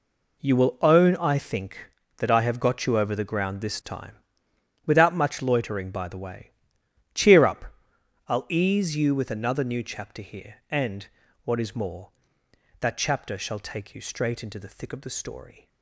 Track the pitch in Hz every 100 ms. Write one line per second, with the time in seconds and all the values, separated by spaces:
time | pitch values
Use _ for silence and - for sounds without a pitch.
0 | _ _ _ _ 139 127 127 - 156 170
1 | 180 180 170 143 - 107 98 - - _
2 | _ _ 113 113 117 120 123 123 - 113
3 | 104 104 104 107 95 98 107 - - -
4 | 98 - _ _ _ _ _ _ - 156
5 | 170 175 143 - 131 120 113 104 92 98
6 | 90 92 95 101 - _ _ _ _ _
7 | _ - 208 180 117 - - _ _ _
8 | _ _ - 123 - 165 185 202 180 151
9 | 147 139 127 107 117 139 127 120 113 -
10 | 101 - 98 98 101 - _ 151 123 98
11 | - _ _ _ - 117 110 117 98 87
12 | 95 _ _ _ _ _ _ _ 120 -
13 | - 139 - 98 - 104 - 107 101 110
14 | - - 120 120 110 101 95 - - 131
15 | 131 - - - - - _ _